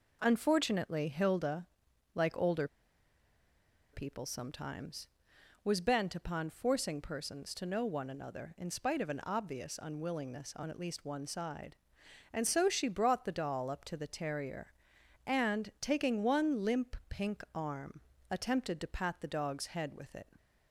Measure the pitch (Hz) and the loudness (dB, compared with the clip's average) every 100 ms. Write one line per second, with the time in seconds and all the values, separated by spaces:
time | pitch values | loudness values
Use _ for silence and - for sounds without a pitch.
0 | _ _ 233 233 - 311 302 196 - 156 | _ _ 4 6 6 6 6 0 2 0
1 | 151 143 196 185 151 156 175 _ _ _ | 0 4 4 4 2 -2 -6 _ _ _
2 | _ 180 165 - 175 165 151 _ _ _ | _ 2 2 4 2 4 0 _ _ _
3 | _ _ _ _ _ _ _ _ _ - | _ _ _ _ _ _ _ _ _ -8
4 | 139 - 131 - 123 - 143 - - - | -8 -6 -6 -6 -6 -6 -8 -6 -8 -10
5 | - _ _ - - - 208 202 175 247 | -14 _ _ -20 -20 -4 0 2 4 4
6 | 190 175 - 170 160 - 240 269 - 147 | 2 -4 -2 -2 -2 0 2 2 2 -4
7 | - 147 - 143 139 - 180 202 240 147 | -4 -6 -6 -10 -10 -6 -4 -2 0 -2
8 | 131 135 127 - 156 - 180 - 247 311 | -4 -8 -8 -8 -10 -8 -8 -4 -2 0
9 | 165 143 - 208 196 131 151 - 156 151 | -2 -4 -2 -4 -4 -8 -6 -8 -8 -4
10 | 165 165 135 127 143 - 147 - 175 - | -4 -4 -6 -8 -10 -8 -8 -6 -6 -6
11 | 143 143 143 180 170 143 - - _ _ | -6 -6 -6 -6 -6 -6 -12 -16 _ _
12 | - - - 220 240 339 381 - 262 185 | -20 -20 -6 -2 2 4 4 4 0 4
13 | 233 247 - 170 147 131 131 139 - 160 | 4 4 2 -2 0 0 -2 -4 -6 -8
14 | 151 - 160 147 135 - - _ _ _ | -6 -4 -2 -2 -4 -6 -12 _ _ _
15 | _ - - 269 226 208 208 _ - 294 | _ -12 0 2 4 0 -2 _ 0 2
16 | 269 220 214 285 311 254 202 247 240 - | 4 4 4 6 4 4 2 2 0 -8
17 | - - 202 208 - 160 151 139 139 147 | -10 -2 -2 -2 -6 -4 -2 -4 -8 -14
18 | - - - 180 - 254 - 160 165 - | -20 -20 -6 -4 0 0 0 -4 -4 -2
19 | 180 - 151 156 147 143 - 175 147 - | -2 -2 -4 -2 -2 -4 -6 -4 -4 -8
20 | 139 - - - _ _ _ | -12 -12 -14 -20 _ _ _